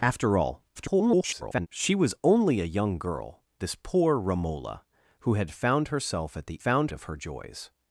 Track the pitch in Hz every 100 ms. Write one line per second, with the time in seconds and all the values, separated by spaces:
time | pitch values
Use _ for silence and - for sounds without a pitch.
0 | 123 - 117 98 67 71 _ - - 190
1 | 226 180 - - - - - - - 196
2 | 143 - 156 226 202 113 85 95 104 87
3 | 90 76 55 - _ _ 92 - - 185
4 | 165 139 95 90 82 76 57 53 _ _
5 | _ _ - 104 87 - 120 143 151 147
6 | - 90 80 82 73 82 120 131 151 67
7 | - 76 82 65 50 - - _ _